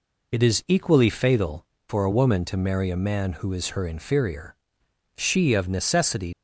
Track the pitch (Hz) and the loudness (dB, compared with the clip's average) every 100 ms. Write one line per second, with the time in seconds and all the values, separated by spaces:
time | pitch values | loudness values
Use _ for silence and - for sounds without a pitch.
0 | _ _ _ 117 120 104 - 185 - 151 | _ _ _ 2 2 2 0 0 4 6
1 | 113 - 127 123 87 82 _ _ _ 107 | 6 2 0 2 0 -6 _ _ _ -2
2 | 98 107 131 95 87 95 95 95 95 90 | 0 2 2 2 -2 -2 -2 0 -2 -2
3 | 101 104 98 82 98 92 - - 87 80 | -2 -2 -4 -4 -6 -6 -6 -6 -6 -8
4 | - 143 113 73 - _ _ _ _ _ | -2 -2 -2 -6 -14 _ _ _ _ _
5 | _ - - 190 165 104 92 95 - 175 | _ -8 -2 0 2 2 0 -4 0 0
6 | - 104 87 - | 0 -4 -6 -8